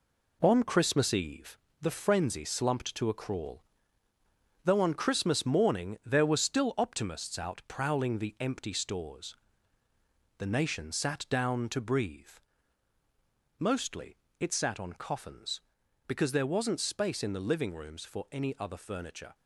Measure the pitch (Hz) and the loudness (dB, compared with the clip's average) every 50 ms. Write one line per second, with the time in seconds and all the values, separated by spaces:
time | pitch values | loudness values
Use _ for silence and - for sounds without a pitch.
0 | _ _ _ _ _ _ _ _ 156 175 233 247 - - - 180 165 - - 147 | _ _ _ _ _ _ _ _ 6 6 6 6 4 4 4 4 4 4 4 2
1 | 127 - - 98 85 76 69 - - - - _ _ _ _ _ - 160 - - | 2 4 2 0 0 -2 -8 -12 -16 -20 -20 _ _ _ _ _ -4 -4 -4 0
2 | - - 202 196 165 117 - 78 73 - - - 123 123 123 123 - - - - | 2 4 4 4 4 2 0 -4 -6 -6 -4 0 2 2 2 0 -2 -8 -4 0
3 | 123 110 107 - - - 101 87 78 69 64 - _ _ _ _ _ _ _ _ | 0 0 0 -2 -4 -4 -4 -4 -4 -6 -10 -12 _ _ _ _ _ _ _ _
4 | _ _ _ _ _ _ _ _ _ _ _ _ _ 175 196 208 190 170 147 - | _ _ _ _ _ _ _ _ _ _ _ _ _ 2 4 4 4 2 2 2
5 | - - 269 - - 180 147 - - 127 135 175 226 208 123 90 87 92 107 - | 0 2 2 2 2 2 2 2 2 2 4 6 6 4 4 0 -4 -8 -10 -10
6 | _ 117 127 147 151 151 156 143 - - - 269 277 233 - - 240 - - - | _ 2 4 6 6 6 4 2 2 2 2 2 2 2 2 0 -2 -2 -2 -4
7 | 110 95 82 - - - - - 85 90 - - _ - - - 135 143 151 139 | -4 -4 -4 -6 -8 -8 -6 -6 -6 -6 -8 -10 _ -12 -6 -4 -2 0 0 0
8 | 131 127 117 104 110 110 - _ 131 131 127 - - 110 92 - - - 101 90 | 0 0 0 0 -2 -4 -4 _ -4 -4 -4 -4 -8 -6 -4 -4 -4 -4 -4 -6
9 | 82 73 69 65 - - - _ _ _ _ _ _ _ _ _ _ _ _ _ | -6 -8 -12 -14 -14 -16 -16 _ _ _ _ _ _ _ _ _ _ _ _ _
10 | _ _ _ _ _ _ _ _ 101 98 104 135 165 151 - - 78 80 - - | _ _ _ _ _ _ _ _ -4 0 0 0 0 0 -2 -6 -6 -6 -6 -2
11 | - 143 151 - - _ 139 127 127 127 127 123 117 113 - 135 110 107 127 135 | -2 -2 -4 -4 -2 _ 0 0 2 2 0 0 -2 -2 -2 -4 0 2 0 2
12 | 117 87 73 69 - - - - _ _ _ _ _ _ _ _ _ _ _ _ | 0 -2 -6 -12 -20 -20 -20 -20 _ _ _ _ _ _ _ _ _ _ _ _
13 | _ _ _ _ _ _ _ _ _ _ _ _ 160 208 269 254 - - - 90 | _ _ _ _ _ _ _ _ _ _ _ _ 0 2 2 2 -2 -6 -6 -8
14 | 64 - - _ _ _ _ _ 165 170 - - 156 131 110 - 98 87 87 - | -10 -10 -16 _ _ _ _ _ -4 -2 0 0 0 -2 -2 -2 -6 -8 -8 -10
15 | - - 151 - - - 69 60 - - - - _ _ _ _ _ _ _ _ | -6 -6 -6 -6 -6 -14 -16 -14 -8 -8 -8 -8 _ _ _ _ _ _ _ _
16 | _ - 135 - 165 135 131 147 135 135 165 208 226 233 185 - - - - - | _ -8 -2 0 0 2 2 0 2 2 0 0 0 0 0 0 -2 -4 -2 -2
17 | 208 196 - - - 104 98 95 95 110 160 165 139 101 85 80 76 78 78 82 | -2 -2 0 -2 -2 -2 -2 -2 0 0 0 0 0 -4 -4 -8 -10 -10 -12 -14
18 | - - - 104 98 _ - 135 139 135 131 - 101 95 95 101 - - 104 90 | -14 -10 -8 -10 -8 _ -6 -4 -4 -4 -4 -4 -8 -8 -8 -12 -8 -8 -8 -6
19 | 85 80 _ - - - - _ _ | -6 -8 _ -12 -14 -14 -18 _ _